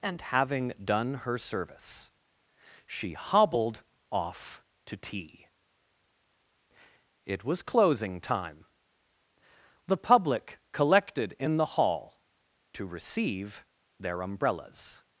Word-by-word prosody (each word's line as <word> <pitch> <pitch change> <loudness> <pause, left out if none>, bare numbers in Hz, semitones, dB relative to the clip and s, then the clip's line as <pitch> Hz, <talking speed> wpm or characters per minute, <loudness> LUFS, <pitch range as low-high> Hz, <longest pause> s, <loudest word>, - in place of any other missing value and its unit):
And 190 -4 -3
having 130 -1 +1
done 110 +6 +1
her 125 -2 -3
service, 115 - -7 0.8
she - - -6
hobbled 120 - +3 0.3
off - - -5 0.2
to - - -10
tea. 90 -7 -10 1.8
It 95 0 -5
was 160 +8 -1
closing 120 - +3
time. - - -4 1.2
The 190 +1 +3
public 190 - +4
collected 195 +7 +4
in 155 0 +1
the 155 -1 0
hall - - +1 0.5
to - - -7
receive 100 - -5 0.3
their 90 -1 -4
umbrellas. 95 +2 -4
125 Hz, 95 wpm, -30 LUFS, -, 1.8 s, public